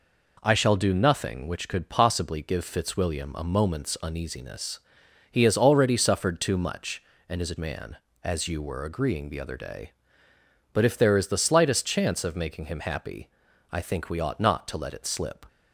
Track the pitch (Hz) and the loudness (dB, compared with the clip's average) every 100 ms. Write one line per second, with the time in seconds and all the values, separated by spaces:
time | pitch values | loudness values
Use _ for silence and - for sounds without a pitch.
0 | _ _ _ _ 110 110 110 101 98 92 | _ _ _ _ 2 4 4 4 4 4
1 | 139 - - 62 73 87 - 95 80 - | 4 2 -4 -8 -8 -8 -4 -6 -2 4
2 | 117 - 82 78 78 90 - 90 - - | 4 4 -4 -6 -2 -4 -2 -6 -4 -2
3 | 90 73 69 - 85 95 104 76 69 - | -2 -2 -6 -6 0 2 2 0 -6 -8
4 | 82 82 82 - 64 50 - - _ _ | -6 -6 -6 -10 -12 -10 -10 -12 _ _
5 | _ _ _ 123 113 101 127 147 131 120 | _ _ _ 4 4 8 6 8 4 4
6 | - 98 95 85 - 92 87 - - - | 2 2 0 -2 -2 0 0 -6 -10 -12
7 | _ _ _ 87 82 - 80 58 58 - | _ _ _ -4 -4 -4 -6 -6 -12 -16
8 | _ _ - 82 - 78 71 65 76 82 | _ _ -4 -2 -2 -4 -4 -8 -8 -2
9 | 135 80 71 71 69 64 50 50 55 _ | -2 -2 -6 -8 -8 -10 -10 -10 -14 _
10 | _ _ _ _ _ _ _ - 117 - | _ _ _ _ _ _ _ 2 2 4
11 | 110 101 92 98 - 160 165 - - - | 6 6 2 -2 2 4 4 2 -2 0
12 | 180 90 90 85 80 - 78 80 - 71 | 0 -2 -4 -4 -6 -6 -8 -6 -6 -6
13 | - 50 - _ _ _ _ 87 - 92 | -8 -14 -16 _ _ _ _ -8 -4 -4
14 | - 85 76 - 101 80 - 87 80 - | -2 -4 -4 2 2 2 -4 -8 -8 -8
15 | - - 85 - - _ _ | -8 -4 -6 -8 -20 _ _